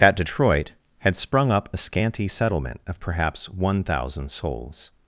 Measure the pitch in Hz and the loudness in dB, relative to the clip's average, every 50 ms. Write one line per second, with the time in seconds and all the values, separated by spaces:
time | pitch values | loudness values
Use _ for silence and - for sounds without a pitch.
0 | 98 98 - - 85 - - - 143 120 78 73 76 - - _ _ _ _ _ | 8 6 6 4 -2 -2 0 2 4 4 4 4 0 -4 -12 _ _ _ _ _
1 | - 98 90 - - _ - 135 139 131 104 101 - - - 92 - - - 107 | 0 0 2 2 -2 _ 2 2 4 4 2 2 0 -2 -4 -4 -4 -2 0 0
2 | 107 113 - - 101 95 - - 113 113 101 78 65 60 58 - _ - 87 - | 0 0 -2 -2 -4 -4 0 0 0 0 0 0 -2 -4 -8 -10 _ -10 -10 -6
3 | - - 85 82 80 78 - - - - - 92 92 98 98 98 92 - 82 67 | -6 -4 -2 0 -2 -2 -2 -6 -14 -12 -4 -2 0 2 2 0 0 0 -2 -2
4 | 62 65 65 69 69 71 - - - 80 64 57 60 65 76 - - - _ _ | -2 -4 -6 -8 -8 -8 -8 -6 -4 -4 -6 -6 -10 -12 -14 -14 -16 -16 _ _
5 | _ | _